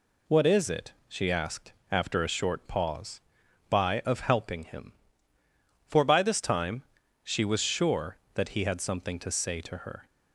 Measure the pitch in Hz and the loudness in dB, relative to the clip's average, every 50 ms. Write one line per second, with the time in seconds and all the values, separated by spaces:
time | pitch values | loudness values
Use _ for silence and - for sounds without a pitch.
0 | _ _ _ _ _ _ 156 156 139 156 196 208 160 - 82 80 - - - _ | _ _ _ _ _ _ 4 6 6 6 4 4 2 0 -4 -6 -6 -12 -20 _
1 | _ _ - - 98 90 87 85 78 76 - - _ - - _ _ _ 196 190 | _ _ -4 -2 0 2 2 0 0 -4 -8 -12 _ -20 -20 _ _ _ 0 0
2 | - - - 92 82 82 - - - 92 90 - _ - - 98 87 80 76 - | 0 0 0 0 0 0 -2 -2 -2 -2 -2 -4 _ -6 -2 -2 -2 -2 -4 -8
3 | - - - - _ _ _ _ _ _ _ _ _ _ 110 101 95 90 98 120 | -10 -14 -16 -16 _ _ _ _ _ _ _ _ _ _ 2 4 4 2 0 -2
4 | - 123 123 - - - 127 110 - - 90 80 78 - - - - - _ _ | -2 -2 -4 -2 2 2 2 2 0 -6 -10 -10 -10 -12 -14 -14 -14 -16 _ _
5 | _ _ _ _ _ _ _ _ _ _ _ _ _ _ _ _ _ _ - 156 | _ _ _ _ _ _ _ _ _ _ _ _ _ _ _ _ _ _ 4 4
6 | 143 139 151 175 196 220 214 - - - 107 85 85 87 107 131 - _ _ _ | 6 6 4 4 4 2 -2 -2 0 0 0 0 0 -2 -4 -8 -10 _ _ _
7 | _ _ _ _ _ - - - 110 101 107 107 - - - - 175 165 117 80 | _ _ _ _ _ -6 -2 0 0 2 2 0 0 -2 0 0 0 0 0 0
8 | 76 82 - _ _ _ _ - 98 - - 107 95 101 92 90 - - 95 90 | -2 -6 -10 _ _ _ _ -4 -4 -2 -2 -2 -2 -2 -2 -2 -4 -4 -4 -4
9 | - - 87 85 - 92 - - - 92 85 85 - - 87 - - - - - | -4 -6 -6 -6 -6 -6 -4 -4 -4 -4 -4 -6 -6 -10 -12 -10 -10 -12 -12 -14
10 | - _ _ _ _ _ | -16 _ _ _ _ _